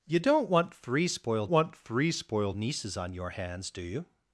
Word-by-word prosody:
You 170 +1 +3
don't 280 - +4
want 170 -1 +4
three 140 +8 0
spoiled 110 -10 -1
want 160 0 +4
three 135 +9 0
spoiled 105 - -2
nieces 110 -2 -3
on 90 0 -5
your 90 0 -7
hands, 90 0 -7
do 95 - -10
you? 125 - -6
115 Hz, 195 wpm, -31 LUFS, -, -, don't